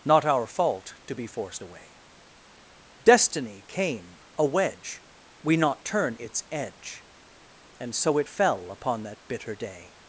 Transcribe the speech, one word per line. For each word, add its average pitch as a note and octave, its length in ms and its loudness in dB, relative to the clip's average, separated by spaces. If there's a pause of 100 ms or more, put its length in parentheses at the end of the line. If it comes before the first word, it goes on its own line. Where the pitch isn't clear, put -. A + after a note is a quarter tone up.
Not D3+ 220 6
our C3 220 2
fault C3 480 -2 (120)
to C3+ 80 -8
be B2 120 -8
forced G2+ 360 -8
away, F2 360 -18 (1040)
Destiny C3+ 640 4
came: A2 540 -4 (160)
A D#3 80 2
wedge: D#3 580 -2 (400)
We D#3+ 140 4
not D3+ 280 0
turn D#3 340 0
its - 320 -8
edge; - 560 -10 (720)
And B2 160 -10
so D3+ 220 2
it D3 120 0
fell G2+ 440 0
upon A2+ 320 -4
that G#2+ 260 -14
bitter A2+ 260 -8
day. F2+ 540 -12